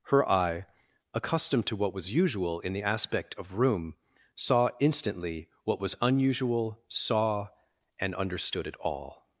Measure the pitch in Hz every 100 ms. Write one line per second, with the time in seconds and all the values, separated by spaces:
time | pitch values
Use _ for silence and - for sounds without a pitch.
0 | - 139 - 95 87 85 98 _ _ _
1 | _ 117 - 160 - 127 - 104 101 92
2 | 90 123 185 107 87 82 92 95 104 110
3 | - 101 - - 90 92 131 95 82 80
4 | _ _ _ - - 123 123 - 147 151
5 | 104 95 87 80 80 _ - 107 95 -
6 | 123 135 135 127 127 117 110 110 _ -
7 | - 110 110 104 101 _ _ _ _ -
8 | 95 95 95 87 - 92 76 - 82 71
9 | 69 - _ _